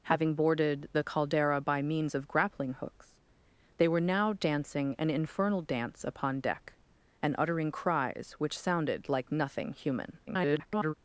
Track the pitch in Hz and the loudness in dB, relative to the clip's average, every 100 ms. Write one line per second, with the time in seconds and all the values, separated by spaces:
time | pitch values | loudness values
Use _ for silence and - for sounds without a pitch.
0 | - 160 160 151 160 160 151 143 147 151 | 0 2 2 2 2 4 2 0 -2 -2
1 | 147 156 147 151 147 143 143 143 147 160 | 0 -2 2 4 4 2 0 0 0 0
2 | 151 139 135 151 202 - 135 127 - _ | 0 -2 0 2 2 -2 -6 -6 -10 _
3 | - _ _ _ _ _ _ - 170 170 | -20 _ _ _ _ _ _ 2 4 4
4 | 175 190 214 202 160 147 143 147 139 - | 2 2 0 0 0 0 -2 -2 -2 0
5 | 160 147 156 - 196 196 156 127 120 - | 0 0 -2 0 0 0 -2 -4 -4 -6
6 | 123 - 139 135 127 - - - _ _ | -8 -4 -4 0 -2 -4 -8 -20 _ _
7 | _ _ 151 135 156 170 156 - 185 160 | _ _ -2 0 0 0 -2 -2 0 2
8 | 127 - - - 147 - - 175 143 87 | 0 -4 -12 -6 -4 -2 0 2 0 -2
9 | - 131 - 151 139 - - 143 151 127 | 0 -2 0 -2 -2 -2 -6 -4 -2 -2
10 | - - - 185 143 151 - 214 156 151 | -6 -14 -6 -2 0 0 0 -2 -2 -2